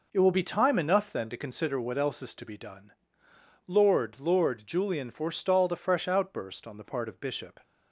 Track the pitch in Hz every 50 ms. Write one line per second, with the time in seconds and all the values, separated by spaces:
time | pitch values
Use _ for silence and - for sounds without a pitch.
0 | _ _ - 202 185 185 175 185 180 - - 202 233 277 269 190 151 147 185 208
1 | 190 - - 131 113 110 120 - - 135 123 - 165 147 135 131 117 123 123 139
2 | 143 147 135 - 131 117 - - - 107 107 101 - 104 95 98 101 104 _ _
3 | _ _ _ _ _ _ _ _ _ _ _ _ _ - 180 208 208 202 190 143
4 | 120 107 107 127 139 165 180 185 170 139 120 104 107 - - 175 202 202 180 151
5 | 131 120 - - 156 165 160 - - - 185 185 185 175 175 - - - 185 165
6 | - 185 185 196 185 190 - 113 95 95 - - - 117 104 104 107 - - 123
7 | 117 110 101 _ - 135 120 - - 85 _ - _ _ _ _ _ _